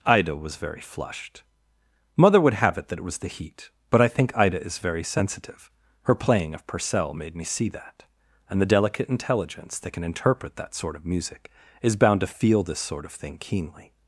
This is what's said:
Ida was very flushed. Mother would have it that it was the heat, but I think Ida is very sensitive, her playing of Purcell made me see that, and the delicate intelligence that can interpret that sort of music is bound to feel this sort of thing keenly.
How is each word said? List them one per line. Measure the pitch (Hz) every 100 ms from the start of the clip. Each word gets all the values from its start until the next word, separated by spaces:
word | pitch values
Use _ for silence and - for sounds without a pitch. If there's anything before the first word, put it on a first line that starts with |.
Ida | - 117 80
was | 73 78
very | - 80 -
flushed. | - - 71 - - - _ _ _ _ _ _ _ -
Mother | 190 202
would | 147
have | 107 107 -
it | -
that | 87
it |
was | 92 -
the | 95
heat, | - 78 - - _ _
but | 117
I | 120
think | - 127
Ida | - 101 85
is | 73 -
very | 90 82
sensitive, | 82 - 98 - - - - _ _ _
her | -
playing | 123 - 110 78
of | 78
Purcell | - 87 - 107 78
made | 76 80
me | 82
see | 80 - 113
that, | - - _ _ _ _ _ _
and | 98
the | 98
delicate | 101 104 - -
intelligence | 127 - 120 78 - - -
that | -
can | -
interpret | 85 82 127 131 -
that | - -
sort | - 82
of | 73
music | 85 87 - - - _ - _
is | 120 104
bound | 113 101
to | 92
feel | - 110 107
this | 85 78
sort | - 73
of | 80
thing | - 73 78
keenly. | - 101 78 - - _